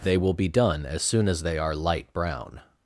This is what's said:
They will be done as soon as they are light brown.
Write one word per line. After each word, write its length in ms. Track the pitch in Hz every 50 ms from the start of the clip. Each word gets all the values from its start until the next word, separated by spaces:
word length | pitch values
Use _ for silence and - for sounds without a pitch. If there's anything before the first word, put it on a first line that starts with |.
| -
They 140 | 95 92
will 160 | 92 90 95 90
be 140 | 87 95
done 380 | 90 - 123 123 101 78 76 71
as 180 | 65 78 82 -
soon 240 | - - 113 107
as 160 | 98 90 80 78
they 160 | 82 82 78
are 160 | 78 78 78
light 360 | 76 80 85 85 78 - _
brown. 500 | _ 87 85 85 76 62 - - - - - _ _ _ _